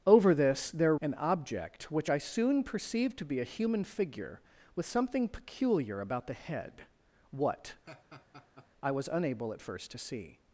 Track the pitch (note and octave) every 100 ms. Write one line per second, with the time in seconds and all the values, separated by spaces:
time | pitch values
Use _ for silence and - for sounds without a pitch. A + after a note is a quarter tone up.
0 | - A3 G3 D3+ C#3 C3+ - D#3+ D#3+ D3+
1 | D3+ B2 D3+ F3+ C3+ G#2 D#2+ - - D3+
2 | D3+ D3 - - A#3+ C#4+ C4+ G3+ - A3+
3 | B3+ - D3 C3 B2 - A3 A3 F#3+ -
4 | F#3 A2+ F#2 E2 _ _ - - - A#3+
5 | B3+ C4+ A#3 - - - B3+ F#3+ A2 G2+
6 | G2 B2 - B2 - C3+ - - - _
7 | _ _ _ C3+ C#3 - - - - C#3+
8 | _ D3+ _ C3+ _ - _ _ C#3 C#3
9 | C3+ E3 D#3+ A2+ A#2 G#2 - F2+ - A#2+
10 | - B2 E2 - _